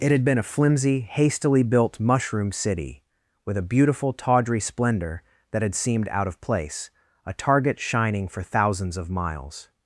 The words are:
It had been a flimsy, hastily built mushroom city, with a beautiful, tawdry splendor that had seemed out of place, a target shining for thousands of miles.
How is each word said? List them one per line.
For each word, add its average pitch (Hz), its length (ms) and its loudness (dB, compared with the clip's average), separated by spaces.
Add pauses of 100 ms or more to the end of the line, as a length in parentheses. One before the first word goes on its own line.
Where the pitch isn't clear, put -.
It 139 100 2
had 135 140 4
been 131 140 2
a 104 40 -2
flimsy, 139 580 2
hastily 143 600 2
built 117 380 2
mushroom 110 520 0
city, 85 520 -4 (420)
with 101 100 -4
a 98 60 -2
beautiful, 131 520 2
tawdry 120 460 2
splendor 98 640 -2 (300)
that 110 100 -2
had 104 140 -2
seemed 113 320 -2
out 98 200 -2
of 87 140 -8
place, 85 480 -6 (340)
a - 120 -8
target 139 440 0
shining 107 480 -2
for 92 140 -8
thousands 95 560 0
of 87 140 -8
miles. 80 580 -6 (160)